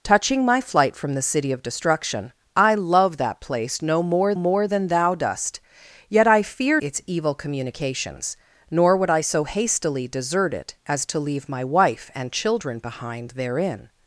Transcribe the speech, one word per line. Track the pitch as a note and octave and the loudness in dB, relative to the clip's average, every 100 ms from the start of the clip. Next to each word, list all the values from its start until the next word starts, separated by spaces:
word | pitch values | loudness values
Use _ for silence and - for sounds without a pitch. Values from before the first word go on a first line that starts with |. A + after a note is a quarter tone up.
Touching | - G#3 - C4+ | 4 4 4 2
my | B3+ B3+ | 2 2
flight | - D#3+ C#3 | 2 2 2
from | - C#3+ | 0 -4
the | C#3 | -2
City | C3 D3+ C#3 | 0 -2 -2
of | B2+ | -4
Destruction, | A#2+ - E3 D#3+ - A2 A2 _ _ | -6 -4 0 0 -2 -6 -8 _ _
I | - G#3+ | 2 4
love | G#3+ E3+ F3 F#3+ D3+ | 4 4 4 4 2
that | B2 - | -2 -2
place | - B2+ A#2 - | -4 -4 -2 -4
no | D#3+ D#3+ | 0 0
more | F3 F3 G3 | 2 2 2
more | G3 F3 G3 | 2 0 2
than | G#3 G3+ F#3+ | 0 0 2
thou | E3+ F3 | 2 2
dost; | F3+ B2 F#2+ - - _ - - - _ | 0 -2 -4 -8 -10 _ -20 -20 -20 _
yet | G#3 A3+ | 4 6
I | G#3+ | 4
fear | G3+ - C4 D#4 | 2 -2 0 2
its | C#3+ - - | 0 -8 -6
evil | E3+ D#3 | -2 -2
communications, | C3+ D#3 C#3 B2+ - C#3 C3 - C2 - - _ _ _ | -2 -6 -4 -6 -4 -4 -4 -8 -8 -12 -12 _ _ _
nor | D#3+ F3 F#3+ | 4 4 4
would | F3+ | 2
I | D#3+ | 2
so | D3+ D#3+ | 2 -2
hastily | D3+ G3+ A3+ - E3 C#3 B2+ | -2 -2 -2 -2 -2 -4 -4
desert | C3 B2+ F3+ F#3 | -6 -2 0 0
it | G2 - - - | -2 -10 -16 -4
as | D3 - | -4 -2
to | D#3 | -4
leave | D3 C#3+ - | -2 -4 -6
my | C3 | -6
wife | C3 D#3+ F#3+ - - | 0 4 2 0 -12
and | C3+ B2+ | -10 -6
children | - G#3+ A#3 C#3 A#2 | -4 -2 -2 -4 -8
behind | A#2+ - A#2+ A#2 A#2+ | -10 -10 -10 -10 -10
therein. | B2+ B2 B2+ F#3 G#2+ A2+ _ | -6 -4 -2 -2 -6 -14 _